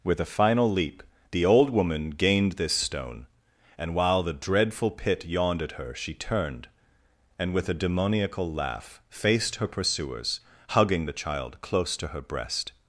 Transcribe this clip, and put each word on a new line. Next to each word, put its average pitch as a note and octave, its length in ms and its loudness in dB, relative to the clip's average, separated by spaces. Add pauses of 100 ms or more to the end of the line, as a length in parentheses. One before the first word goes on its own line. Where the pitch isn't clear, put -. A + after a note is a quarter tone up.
With F2 160 2
a E2 60 -2
final A2+ 460 4
leap F2+ 320 0 (260)
the F2 160 2
old B2 240 8
woman E2+ 400 0
gained G2 440 2
this E2 200 -2
stone, B1 540 -6 (500)
and E2 160 -4
while F2+ 300 4
the E2 100 -2
dreadful G#2 560 0
pit - 380 -2
yawned F2 340 0
at D2+ 120 -6
her B1+ 200 -10
she - 220 -10
turned, D2+ 520 -4 (720)
and F2+ 160 -2
with F2+ 160 0
a F#2 60 -2
demoniacal F#2+ 760 0
laugh C#2 480 -8 (100)
faced - 480 0
her G#2+ 100 -4
pursuers, C2+ 720 -6 (300)
hugging F#2+ 360 4
the D2+ 80 -6
child C#2 480 -8
close - 380 -2
to E2+ 100 -8
her D2+ 140 -8
breast. - 500 -8 (160)